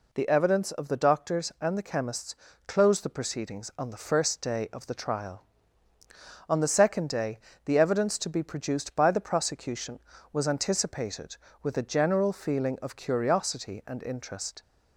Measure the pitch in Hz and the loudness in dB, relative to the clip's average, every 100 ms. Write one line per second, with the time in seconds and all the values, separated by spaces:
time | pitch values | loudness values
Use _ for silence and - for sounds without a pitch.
0 | _ - - 147 180 196 190 - 147 135 | _ -4 2 4 4 2 0 -8 -4 2
1 | 143 151 - 170 - - 160 196 - 151 | 4 4 0 -4 -4 -4 -4 -4 -4 -4
2 | 123 - - - - _ - - 202 202 | -4 -6 -10 -16 -20 _ -4 6 6 6
3 | 147 - 120 120 110 101 110 - 127 104 | -2 -6 -6 -6 -8 -10 -12 -8 -8 -8
4 | - 151 156 - 131 113 110 131 - 123 | 0 2 2 -2 -4 -2 -4 -8 -10 -8
5 | - 107 101 95 _ _ _ _ _ _ | -4 -4 -4 -12 _ _ _ _ _ _
6 | _ - - - - 160 156 - 202 - | _ -20 -20 -20 0 2 4 6 6 4
7 | 156 123 110 113 - - - 143 160 202 | -2 -2 -4 -6 -18 -12 2 6 6 4
8 | 214 - 170 165 156 151 143 143 - - | 0 -2 -4 -4 -4 -6 -2 -2 -2 4
9 | 156 196 - 170 - 143 - 120 - 123 | 4 4 -2 -2 -2 -6 -6 -6 -8 -12
10 | _ - - 151 143 143 - 190 - - | _ -20 -6 -2 0 0 0 0 -2 -4
11 | 110 - 78 - - _ 147 131 120 151 | -6 -8 -14 -16 -20 _ -4 -4 0 2
12 | 156 190 202 196 - 139 131 131 135 - | 4 4 0 -2 -2 0 0 -4 -8 -8
13 | - 123 120 185 - 131 - 101 - 127 | -2 0 2 2 0 -6 -10 -12 -10 -8
14 | - 127 - 98 - - _ _ _ | -6 -8 -8 -10 -10 -12 _ _ _